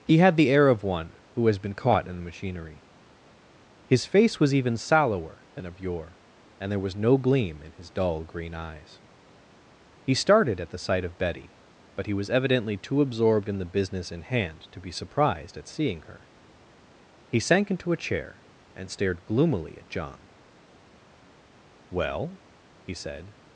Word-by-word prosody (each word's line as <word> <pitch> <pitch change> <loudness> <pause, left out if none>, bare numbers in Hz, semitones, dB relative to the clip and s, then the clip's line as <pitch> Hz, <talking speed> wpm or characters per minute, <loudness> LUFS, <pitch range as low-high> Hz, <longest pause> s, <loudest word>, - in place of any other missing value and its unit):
He 160 - +7
had 185 -1 +8
the 155 -5 +7
air 140 +1 +7
of 120 -6 +4
one 85 -4 -4
who 115 -1 0
has 105 -3 +3
been 100 0 -7
caught 110 -6 +2
in 90 - -10
the 90 - -10
machinery. 85 -3 -11 1.0
His 125 -3 +3
face 215 +3 +5
was 145 -4 +4
even 125 -4 +2
sallower 110 - +1
than - - -12
of 90 +2 -14
yore, 85 -3 -8 0.4
and 95 +1 -6
there 100 - -1
was 95 0 -5
no 115 +6 +5
gleam 130 - +1
in 80 +4 -19
his 85 -3 -19
dull 90 -5 -2
green 85 0 -11
eyes. 80 -1 -13 1.0
He 130 - +1
started 130 - +5
at 85 - -9
the - - -9
sight 90 +1 -1
of 90 +1 -10
Betty, 90 -3 -5 0.4
but - - -6
he 105 - -4
was 100 0 -4
evidently 125 -5 +1
too 140 +9 0
absorbed 110 -6 +2
in 100 -1 -4
the 95 - -5
business 90 -1 -4
in 85 0 -11
hand 90 -6 -3
to - - -16
be - - -12
surprised - - -2
at - - -15
seeing - - -4
her. - - -21 1.0
He 115 - +1
sank 190 - +4
into 175 -2 -3
a 170 - +1
chair, - - -5 0.3
and 95 0 -13
stared 90 -2 -3
gloomily 120 - 0
at - - -22
John. - - -9 1.6
"Well?" 180 +8 -4 0.4
he - - -11
said. 85 +8 -12
100 Hz, 175 wpm, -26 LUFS, 90-130 Hz, 1.6 s, had